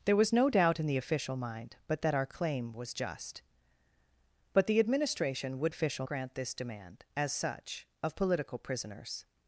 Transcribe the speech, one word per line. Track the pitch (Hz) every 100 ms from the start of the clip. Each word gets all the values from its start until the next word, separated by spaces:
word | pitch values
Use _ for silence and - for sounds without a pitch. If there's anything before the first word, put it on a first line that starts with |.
There | -
was | 202 220
no | 233 277
doubt | 202 170 165
in | 151
the | 135
official | - 156 - 131
mind | 120 113 117 - -
but | 156
that | 160
our | 143
claim | 135 - 170 135 117
was | 113 123
just. | - 113 76 - - _ _ _ _ _ _ _ _ _ _ _
But | 196 190
the | 214
Administration | 214 269 294 - 143 131 131 131
would | 160
official | - 151 - 131
grant | 139 131
this | - 127
demand, | - 120 107 90 101 - -
as | 147
such, | - 156 - - - - _
of | 160
political | - 190 170 139 123
prisoners. | - 127 107 104 113 - - _